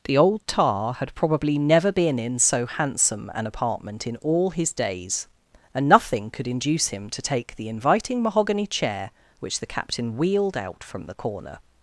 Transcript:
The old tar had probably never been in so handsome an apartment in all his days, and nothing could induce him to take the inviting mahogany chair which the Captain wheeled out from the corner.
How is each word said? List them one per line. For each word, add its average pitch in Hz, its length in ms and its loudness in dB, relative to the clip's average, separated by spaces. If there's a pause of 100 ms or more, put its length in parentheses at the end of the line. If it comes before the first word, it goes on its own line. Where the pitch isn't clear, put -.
The 139 120 2
old 190 300 6
tar 117 460 2
had - 240 -6
probably 151 420 2
never 160 340 6
been 165 280 2
in 120 200 -4
so 120 260 2
handsome 110 720 -2
an 110 120 -4
apartment 107 600 -4
in 117 100 -4
all 170 340 2
his 165 200 -2
days, 95 560 -4 (460)
and 139 160 2
nothing 120 420 6
could 120 160 -6
induce 127 400 0
him 101 220 -8
to - 120 -8
take - 340 -4
the 110 140 -8
inviting 170 540 2
mahogany 208 440 2
chair 101 440 -4 (280)
which - 200 -6
the - 80 -6
Captain - 480 -4
wheeled 190 400 2
out 95 300 -6
from 90 200 -12
the 92 100 -12
corner. 87 440 -8 (240)